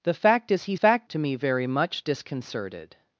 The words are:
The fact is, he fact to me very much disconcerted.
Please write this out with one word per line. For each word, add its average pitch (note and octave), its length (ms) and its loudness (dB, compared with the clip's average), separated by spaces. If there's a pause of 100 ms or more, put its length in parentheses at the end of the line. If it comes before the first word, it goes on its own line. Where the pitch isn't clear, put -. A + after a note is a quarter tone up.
The E3+ 120 0
fact A3+ 340 2
is, F#3+ 140 0
he G3 120 -4
fact A3 340 2
to D#3 100 -6
me C#3+ 160 -2
very B2+ 320 0
much C#3 360 -2
disconcerted. G#2 920 -8 (220)